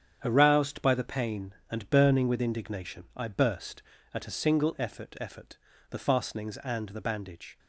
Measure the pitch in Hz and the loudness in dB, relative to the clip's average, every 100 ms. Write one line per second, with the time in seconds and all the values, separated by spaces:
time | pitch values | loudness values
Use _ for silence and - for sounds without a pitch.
0 | _ _ 127 123 147 147 143 - 135 127 | _ _ 2 6 6 6 2 0 0 0
1 | 120 135 117 107 95 - _ 113 104 139 | -2 -4 -2 -4 -8 -14 _ -8 2 6
2 | 139 135 127 120 120 113 104 98 90 - | 6 6 2 0 0 -2 -4 -8 -8 -14
3 | - - 117 104 127 92 - - _ - | -14 -8 -6 2 2 2 -10 -16 _ -20
4 | _ - - - 156 156 151 - 117 - | _ -8 -8 -2 2 2 2 -2 -6 -6
5 | 110 - 117 - - - _ _ _ 104 | -14 -10 -10 -10 -18 -20 _ _ _ -4
6 | - 127 - 110 107 98 135 117 104 104 | 0 0 0 -6 -6 -8 -6 -6 -6 -6
7 | 113 107 95 85 - - | -4 -6 -8 -14 -18 -20